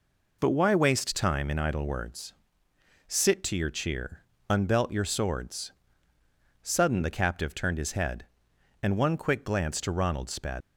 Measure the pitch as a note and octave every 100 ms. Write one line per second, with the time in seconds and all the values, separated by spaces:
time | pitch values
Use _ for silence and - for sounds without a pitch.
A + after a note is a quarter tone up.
0 | _ _ _ _ C#3 C#3 F#3+ F#3+ D3 C3
1 | - - G2 C#2+ C#2+ D2+ D2+ D2+ D2 C2
2 | A#1 - - _ _ _ _ _ _ _
3 | _ - - F#3 - F#2 D#2 - F2 C2+
4 | B1 - _ _ - G2+ F#2+ A#2 - G#2
5 | G2+ - G#2 C#2 B1 - - _ _ _
6 | _ _ _ _ _ _ - - E3+ G#2
7 | D#2+ - F2+ F2 D#2 - F#2 D#2+ D2 G2
8 | D2+ B1 - _ _ _ _ _ G2+ G2
9 | D3 D#3+ - C#3 - G#2 D#2 - - F2
10 | F#2 D2 A#1+ - C#2+ B1+ -